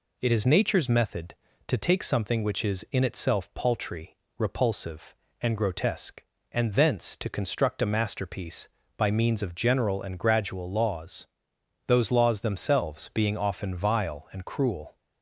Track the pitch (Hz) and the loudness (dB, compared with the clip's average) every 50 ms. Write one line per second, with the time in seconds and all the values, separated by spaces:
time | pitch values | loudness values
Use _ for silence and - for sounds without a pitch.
0 | _ _ _ _ - 120 120 110 101 127 143 190 214 - - 185 135 120 120 120 | _ _ _ _ 0 2 2 4 4 4 4 4 4 4 2 2 2 4 2 2
1 | 113 - - 90 82 87 - _ _ _ _ _ _ - - 113 - - 185 190 | 2 0 -2 -8 -8 -8 -14 _ _ _ _ _ _ -4 -2 0 2 2 2 2
2 | - - 143 120 107 - 120 113 107 104 101 - - 104 98 92 - _ - 127 | 2 0 0 0 0 0 -2 0 0 -2 -2 0 -2 0 0 -2 -4 _ 0 0
3 | 131 120 - - - 131 113 98 - - _ - - 123 120 - - - 95 82 | 0 2 0 0 2 2 0 0 -2 -6 _ -2 0 0 0 0 -4 -8 -8 -10
4 | 80 - _ _ _ _ _ - 113 101 _ - 131 117 107 - - - 78 80 | -10 -12 _ _ _ _ _ -4 -4 -4 _ 0 0 2 2 0 -4 -4 -8 -10
5 | - - _ _ _ _ _ _ - 117 113 98 107 95 92 - - 117 87 - | -14 -20 _ _ _ _ _ _ -2 -2 0 0 0 -2 0 0 -2 -2 -2 -2
6 | - - _ - _ _ _ _ _ _ - 117 120 110 98 123 151 160 113 87 | -4 -4 _ -8 _ _ _ _ _ _ -4 -2 -2 0 2 2 2 2 2 -2
7 | - - - _ - 110 - - 101 - - - 139 123 - - 120 104 107 110 | -4 -6 -6 _ -8 -6 -4 -2 -2 -2 0 0 0 0 0 -2 -2 0 0 0
8 | 113 104 - - 98 - - 95 90 82 - - - - _ _ _ _ _ - | 0 -2 -4 -6 -6 -8 -8 -10 -8 -6 -6 -6 -6 -8 _ _ _ _ _ 0
9 | 110 104 104 110 117 117 113 101 104 90 85 - - 120 131 135 117 104 98 98 | 2 2 4 2 2 2 2 0 -2 -4 -4 0 2 2 2 2 0 0 -2 -2
10 | 101 95 92 85 - 113 110 110 104 - 95 92 90 90 95 107 117 107 90 80 | -4 -8 -8 -2 2 2 2 2 0 -2 -6 -6 -6 -4 -2 0 0 0 -2 -6
11 | 82 87 - - - _ _ _ _ _ _ _ _ _ _ _ _ - 123 123 | -6 -6 -6 -6 -6 _ _ _ _ _ _ _ _ _ _ _ _ 2 4 4
12 | 113 - 123 120 120 120 113 104 - 110 101 - - - 143 131 87 78 76 - | 4 4 4 4 4 4 2 0 -2 -2 -2 0 2 2 2 2 0 -2 -4 -4
13 | - - _ 110 107 104 104 92 101 101 98 - - 95 92 87 95 104 113 110 | -6 -2 _ 0 0 0 0 0 -2 -2 -2 -2 -4 -4 -4 0 0 0 2 2
14 | 98 82 76 76 - _ - 95 90 - - - 139 123 95 78 76 - _ _ | 0 -2 -6 -8 -12 _ -12 -10 -10 -8 -2 0 0 0 0 -4 -10 -14 _ _
15 | _ _ _ _ | _ _ _ _